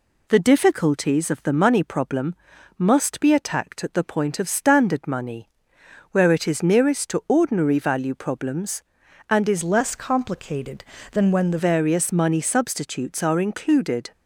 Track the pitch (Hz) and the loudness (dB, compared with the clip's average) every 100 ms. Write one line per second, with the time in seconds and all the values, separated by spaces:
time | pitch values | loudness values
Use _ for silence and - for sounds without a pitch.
0 | _ _ _ 214 208 285 381 - 160 143 | _ _ _ 2 6 6 4 2 0 0
1 | - 143 165 160 - 143 214 233 160 156 | 0 0 0 -4 -2 2 4 2 0 -4
2 | 131 135 139 - _ - - - 180 277 | -4 -4 -4 -8 _ -20 -20 -2 2 2
3 | - - 294 302 - 143 - - - - | 0 0 2 2 0 -6 -8 -10 -6 -4
4 | 165 165 147 147 185 - 277 285 226 147 | -4 -4 -4 -4 -6 -2 2 2 2 -2
5 | - 127 123 117 - _ _ _ - - | -4 -6 -6 -12 -16 _ _ _ -20 -20
6 | _ 196 180 165 - 147 170 214 269 285 | _ 2 4 2 0 0 2 4 2 -2
7 | - 180 - 285 339 196 147 143 147 131 | -4 -6 0 2 2 0 2 0 0 -2
8 | 131 131 - 131 131 143 202 - _ _ | -4 -6 -8 -6 -6 -6 -8 -10 _ _
9 | _ - - 214 208 190 170 208 262 - | _ -20 -2 -2 0 -2 0 -2 -2 -8
10 | - 262 247 262 - 143 131 - - - | -4 -4 -2 -10 -8 -10 -8 -16 -18 -20
11 | - - 196 185 180 170 175 165 156 170 | -6 0 2 2 0 0 0 2 2 0
12 | - 175 165 160 - 254 247 - 147 - | 0 0 0 0 0 -2 -4 -8 -8 -8
13 | 127 - 165 165 196 - - 294 170 120 | -8 -4 -2 0 -2 -6 0 0 2 -4
14 | - _ | -6 _